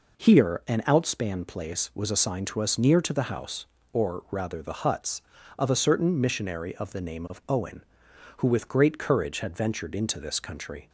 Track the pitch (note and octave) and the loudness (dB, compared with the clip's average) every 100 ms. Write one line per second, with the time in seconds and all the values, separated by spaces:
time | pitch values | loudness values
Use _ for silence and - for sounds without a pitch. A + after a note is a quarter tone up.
0 | _ _ - F#3 F2+ F2 - A2+ C#3+ D3+ | _ _ 8 8 8 0 -2 -2 4 4
1 | E3+ - A2 F#2 F2 F#2+ D#2+ F2 - - | 4 -4 -4 -4 -6 -8 -8 -6 -8 -6
2 | G#2 G#2 - F#2 G2+ G#2+ G#2+ - B2+ E3+ | -2 0 0 -2 -4 -4 -2 2 4 4
3 | - C#3+ B2 E2+ B1+ - - _ _ A#2+ | 2 -4 -4 -8 -8 -12 -14 _ _ -2
4 | G2+ F2 - G2 F2+ E2+ D#2 - D3 G#2 | -2 -4 -8 -6 -6 -8 -10 -2 -2 -2
5 | - - _ - - - C3 B2+ - E3 | -6 -10 _ -20 -20 -4 0 2 2 2
6 | E3+ E3 B2 - G2 E2+ E2+ - G2+ G2 | 2 2 0 -2 -6 -6 -8 -8 -8 -6
7 | F2 E2 E2+ - - C3+ F#2+ - _ _ | -8 -8 -10 -12 -4 -2 -2 -12 _ _
8 | _ - - - C3 A#2 - C3 D3 - | _ -20 -20 -2 2 2 0 4 4 4
9 | - B2+ D2 - G2+ E2 A2 A2 D#2+ F#2+ | 0 2 2 -4 -8 -2 -2 -2 -6 -4
10 | A2 D#2+ D2 - - C#2+ - C#2+ - | -4 -4 -6 -8 -8 -12 -10 -12 -14